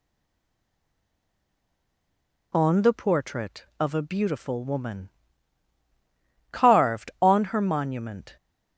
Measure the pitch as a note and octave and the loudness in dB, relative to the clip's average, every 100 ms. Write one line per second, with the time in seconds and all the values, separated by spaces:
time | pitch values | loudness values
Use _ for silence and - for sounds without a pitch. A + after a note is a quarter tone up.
0 | _ _ _ _ _ _ _ _ _ _ | _ _ _ _ _ _ _ _ _ _
1 | _ _ _ _ _ _ _ _ _ _ | _ _ _ _ _ _ _ _ _ _
2 | _ _ _ _ _ E3 D#3 F3+ G#3+ A#3 | _ _ _ _ _ 0 2 4 2 0
3 | G#3 D#3+ - B2+ G#2+ - _ _ D3+ D#3 | 0 0 -2 -8 -8 -12 _ _ -4 -4
4 | D3+ F#3+ G#3 C#3+ - B2 B2+ C#3 A#2+ G2 | -6 -4 -4 -4 -6 -6 -4 -6 -6 -10
5 | F#2+ _ _ _ _ _ _ _ _ _ | -14 _ _ _ _ _ _ _ _ _
6 | _ _ _ _ _ - B3 G3+ B2+ A2+ | _ _ _ _ _ 4 6 6 4 -2
7 | - _ F#3 G3+ G3+ A3 G3 D3+ C#3 B2+ | -10 _ 2 4 0 -2 -2 -2 -4 -6
8 | A2+ G2+ - - _ _ _ | -8 -12 -14 -20 _ _ _